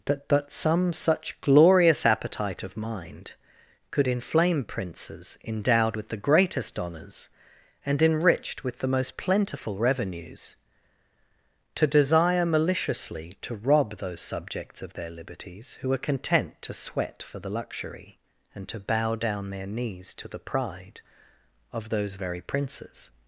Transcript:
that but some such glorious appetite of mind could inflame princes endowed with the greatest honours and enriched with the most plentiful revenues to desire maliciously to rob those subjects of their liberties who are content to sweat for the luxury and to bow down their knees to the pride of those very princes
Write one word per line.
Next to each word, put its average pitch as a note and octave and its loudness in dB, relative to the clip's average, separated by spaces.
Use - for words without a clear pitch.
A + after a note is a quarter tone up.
that C#3 0
but - 2
some F3 2
such - -2
glorious E3 8
appetite A2 0
of - -8
mind G2 -8
could C#3 2
inflame D#3 2
princes F2+ -8
endowed A2 2
with A2 -8
the A2+ -4
greatest C#3+ 2
honours F2 -8
and C#3+ 2
enriched D#3+ 2
with - -4
the C3+ 0
most C3 0
plentiful F#3 0
revenues G#2 -2
to D#3 4
desire D#3+ 4
maliciously D#3 -2
to - -6
rob A2+ 2
those F2+ -6
subjects - -8
of F#2 -10
their E2+ -8
liberties F2 -12
who C3 -2
are C3 0
content C3+ -2
to - -6
sweat - -4
for - -12
the F#2+ -6
luxury - -8
and G2 -10
to G#2 -8
bow A2+ 0
down G#2 -2
their F#2+ -6
knees G2+ -6
to - -12
the F2 -10
pride F#2+ -6
of G#2+ -6
those G#2 0
very F2+ -4
princes - -6